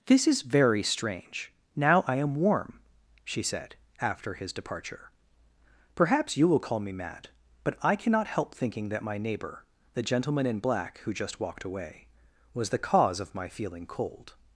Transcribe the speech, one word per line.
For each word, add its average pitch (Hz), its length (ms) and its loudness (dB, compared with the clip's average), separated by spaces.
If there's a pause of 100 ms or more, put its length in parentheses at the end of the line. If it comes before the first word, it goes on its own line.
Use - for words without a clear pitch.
"This 254 180 6
is 285 160 4
very 123 400 4
strange! - 720 -6 (220)
now 156 320 6
I 127 80 0
am 143 180 0
warm," 160 460 0 (440)
she - 200 -6
said, - 320 -6 (240)
after 107 340 -4
his 92 180 -8
departure. - 600 -10 (800)
"Perhaps 254 420 2
you 147 120 6
will 156 120 6
call 113 200 -2
me 101 120 -6
mad, 90 380 -10 (340)
but - 200 -2
I 175 120 4
cannot 220 300 0
help - 300 -4
thinking 107 340 -4
that 107 140 -4
my 104 160 -6
neighbor, 104 440 -6 (300)
the 127 80 -2
gentleman 127 460 0
in 110 120 -2
black 101 420 -2
who 110 120 -4
just - 260 -6
walked 92 240 -6
away, 92 440 -10 (440)
was 117 200 -4
the 123 100 -2
cause 104 380 4
of 98 160 -10
my 92 120 -6
feeling 87 380 -10
cold." - 480 -8 (220)